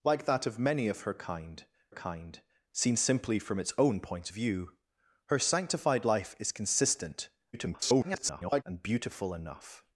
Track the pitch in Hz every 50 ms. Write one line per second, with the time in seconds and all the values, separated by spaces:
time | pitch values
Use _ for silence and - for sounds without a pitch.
0 | _ 143 151 147 - - - - - 131 110 113 123 139 151 143 120 107 98 -
1 | - 107 95 - - - 87 82 80 82 82 80 - _ _ _ _ _ - -
2 | - 92 85 82 85 82 78 - _ _ _ _ _ _ _ - - 123 120 110
3 | - - 131 127 - - 110 101 - - 104 98 92 - - - 139 143 110 90
4 | - - 92 87 82 - 90 107 117 117 98 92 90 - _ _ _ _ _ _
5 | _ _ _ _ _ - 147 127 - - - 175 190 - - 151 - 151 135 120
6 | 110 117 110 101 92 - - - - - - - 107 - - - 139 - - -
7 | 90 80 69 - - - _ _ _ _ - - - 92 82 - - - 127 135
8 | - 180 190 - - - - - 90 - - 143 - - 90 87 - 101 113 117
9 | - 117 - - 101 92 90 82 82 73 69 - - - - - _ _ _